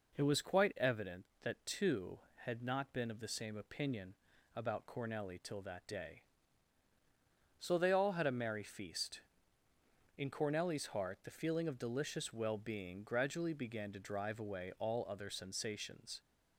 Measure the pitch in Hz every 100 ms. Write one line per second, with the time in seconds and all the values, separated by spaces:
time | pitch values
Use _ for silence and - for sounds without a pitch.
0 | _ - 143 143 - 185 202 - 127 107
1 | 92 90 - _ 120 - - - 196 117
2 | 92 90 - - - 117 123 131 135 131
3 | 117 107 110 - 110 107 - - 143 113
4 | 92 95 _ - _ - 117 107 - -
5 | 117 110 98 90 - 104 95 90 - 101
6 | 78 - _ _ _ _ _ _ _ _
7 | _ _ _ _ _ _ - 175 185 190
8 | 202 175 147 123 117 107 101 - 92 -
9 | - - - _ _ _ _ _ _ _
10 | _ - 139 - 151 151 180 151 - 107
11 | 92 101 - - 160 165 165 127 120 127
12 | 147 - - 113 110 107 110 107 90 92
13 | 107 120 139 170 170 151 123 113 101 101
14 | 95 101 104 110 104 95 92 - 110 117
15 | 92 101 101 - 92 - 113 104 - -
16 | - - _ _ _